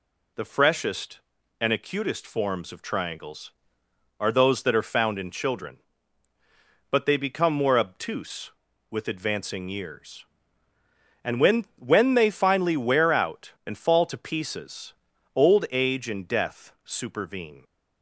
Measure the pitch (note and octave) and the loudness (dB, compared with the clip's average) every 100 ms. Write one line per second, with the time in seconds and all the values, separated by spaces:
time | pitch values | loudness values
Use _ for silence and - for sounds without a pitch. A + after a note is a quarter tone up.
0 | _ _ _ - A2 - D3 E3 A2+ - | _ _ _ -12 -6 2 2 2 -4 -6
1 | - - _ _ _ _ A2+ G#2+ - G3 | -12 -18 _ _ _ _ -2 -2 -4 -6
2 | G3+ A2 - A2+ G2+ F#2 E2 F2 - G2+ | -4 -6 -8 -4 -4 -4 -8 -14 -6 -4
3 | F2 D#2+ D#2+ D#2 - _ _ _ _ _ | -4 -8 -12 -14 -18 _ _ _ _ _
4 | _ _ G#2+ A#2+ C3 B2+ C3 A2+ - A#2+ | _ _ 0 4 4 4 2 0 0 0
5 | A2+ G2 F#2 - C3+ A#2 D#2+ C2 _ _ | 0 -2 -8 -4 -4 -4 -10 -16 _ _
6 | _ _ _ _ _ _ _ _ _ C#3+ | _ _ _ _ _ _ _ _ _ 0
7 | - C#3+ C3+ - E3+ D3 C#3 B2 G2 _ | 2 0 -2 0 0 2 4 4 2 _
8 | - F3 - - - _ _ _ _ A2 | -8 -8 -8 -14 -16 _ _ _ _ -6
9 | A2+ F#2 G#2+ G#2 - G2 F#2 G2+ E2+ D2 | -6 -4 -2 -4 -4 -8 -6 -8 -8 -14
10 | - - _ _ _ _ _ _ _ _ | -20 -20 _ _ _ _ _ _ _ _
11 | _ _ A#2+ A#2+ D#3+ A#3 - _ B2 E3+ | _ _ -6 4 4 4 -4 _ 4 4
12 | C4 B3 A3 - F#3+ F#3+ F3 D#3+ A#2 C#3 | 6 4 2 2 2 2 2 0 2 2
13 | E3 C#3+ E2+ D#2+ - _ - G#2 - E3 | 4 2 0 -6 -20 _ -12 -6 2 2
14 | E3+ C3 - D#3+ D3+ F2+ C#2 - - _ | 0 -6 -8 -6 -6 -10 -12 -16 -18 _
15 | _ _ _ C3 D#3 G3+ E3+ B2+ C3 C3 | _ _ _ 4 6 6 2 -2 -2 -2
16 | A#2+ G2+ F2 A#2 E2 - - _ - - | -6 -8 -2 -2 -2 -6 -20 _ -14 -10
17 | A#2+ - F2+ F#2+ D#2+ C#2 C2 _ _ _ | -8 -8 -8 -10 -12 -16 _ _ _ _